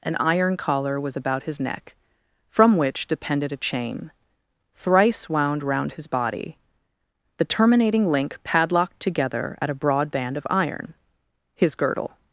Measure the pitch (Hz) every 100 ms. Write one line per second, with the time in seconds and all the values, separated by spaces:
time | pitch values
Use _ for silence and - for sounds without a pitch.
0 | 160 165 151 175 185 185 - 139 139 139
1 | 143 131 131 131 - 143 131 - - _
2 | _ _ _ _ _ - 226 190 139 -
3 | - 160 - 143 143 143 - 127 120 -
4 | 160 _ _ _ _ _ _ _ 185 185
5 | 220 220 - 156 147 147 139 135 143 -
6 | 147 127 120 95 - - _ _ _ _
7 | _ _ _ _ 160 - 226 240 220 220
8 | 196 139 143 - - 165 165 175 180 _
9 | 196 165 131 120 - - 147 139 147 139
10 | 151 143 123 143 - 190 151 - - -
11 | _ _ _ _ _ _ 160 - 139 -
12 | - _ _